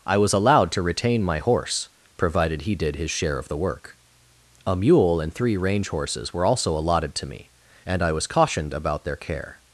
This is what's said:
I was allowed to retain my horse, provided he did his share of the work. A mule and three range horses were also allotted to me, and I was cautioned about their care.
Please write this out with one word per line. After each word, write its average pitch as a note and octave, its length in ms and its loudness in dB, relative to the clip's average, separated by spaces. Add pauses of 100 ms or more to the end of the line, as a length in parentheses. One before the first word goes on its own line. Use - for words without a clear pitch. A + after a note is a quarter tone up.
I G2 120 2
was G#2 160 4
allowed G#2 380 4
to G2+ 100 -4
retain A2 400 0
my F2 160 0
horse, - 520 -2 (280)
provided D#2+ 460 0
he G#2 100 -2
did D#2 220 -2
his D#2 160 -6
share D2 260 -2
of - 120 -10
the D2 80 -6
work. D#2 400 -6 (680)
A F#2+ 100 0
mule F#2+ 440 4
and D#2 140 -4
three A#2 240 0
range F#2+ 320 0
horses C#2+ 420 -6
were F2 140 0
also G2 320 2
allotted D#2+ 380 0
to - 100 -6
me, - 240 -14 (360)
and F2+ 160 -2
I E2 120 2
was D#2 140 -2
cautioned E2+ 460 0
about D2+ 300 -4
their C#2+ 140 -6
care. - 420 -10 (140)